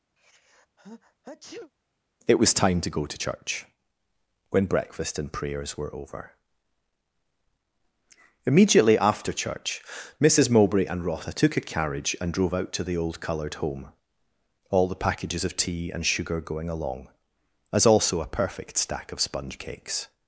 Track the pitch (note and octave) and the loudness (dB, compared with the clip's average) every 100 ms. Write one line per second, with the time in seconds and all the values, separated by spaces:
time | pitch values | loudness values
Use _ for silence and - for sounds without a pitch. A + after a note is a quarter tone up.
0 | _ _ _ _ _ _ _ _ F#3+ A#3 | _ _ _ _ _ _ _ _ -20 -20
1 | _ _ - D#4 - F#4+ E4 _ _ _ | _ _ -20 -20 -16 -16 -18 _ _ _
2 | _ _ - A#2 G#2+ - G2 F2 E2+ D#2+ | _ _ 2 4 6 4 4 2 -2 -4
3 | D2 - - - - - - _ _ _ | -6 -6 -6 -6 -8 -10 -10 _ _ _
4 | _ _ _ _ _ G2 F#2+ E2 - - | _ _ _ _ _ 0 2 0 -2 -8
5 | D#2+ - D2 - C#2+ C#2+ C#2+ - D2 C#2+ | -6 -6 -8 -6 -6 -6 -8 -8 -8 -10
6 | C#2 - - _ _ _ _ _ _ _ | -12 -14 -16 _ _ _ _ _ _ _
7 | _ _ _ _ _ _ _ _ _ _ | _ _ _ _ _ _ _ _ _ _
8 | _ - _ _ - D3 G3+ F3+ A2+ G#2+ | _ -20 _ _ 4 6 8 8 8 6
9 | G2+ G#2 - F2 - - - - - - | 6 2 -4 -6 -6 -6 -8 -10 -14 -16
10 | - _ D3+ D3+ A#2+ A#2 G2+ G2 F#2 F2+ | -16 _ 4 6 6 6 6 4 0 -2
11 | E2+ D#2+ - - D#3 - - E2+ D#2 C#2+ | -4 -6 -8 0 0 0 -4 -4 -2 -2
12 | - - F2 E2 F#2 F2+ F#2 - F#2 F2 | -6 -4 -4 0 0 0 -4 -6 -4 -2
13 | E2 - - D#2+ D2+ - D#2 C#2 C2+ _ | -4 -4 -6 -4 -6 -4 -6 -6 -12 _
14 | _ _ _ _ _ _ _ F#2+ F#2 F#2 | _ _ _ _ _ _ _ 2 2 0
15 | G2 F2+ E2+ E2+ F2 - - E2+ E2+ E2 | -2 -2 -6 -4 -4 -2 -4 -4 -6 -4
16 | E2 - F2+ E2 D#2+ D#2 E2+ E2 C#2+ C2 | -2 -4 -4 -6 -4 -6 -6 -6 -6 -8
17 | C2+ _ _ _ _ _ _ G#2+ A2+ G#2+ | -14 _ _ _ _ _ _ 4 6 6
18 | - F2 D2+ - F#2+ - - - - C#2+ | 4 -4 -4 -4 -4 -6 -6 -6 -4 -6
19 | - - - C#2 C#2 - - - - - | -10 -6 -6 -6 -10 -12 -12 -12 -10 -10
20 | - _ | -10 _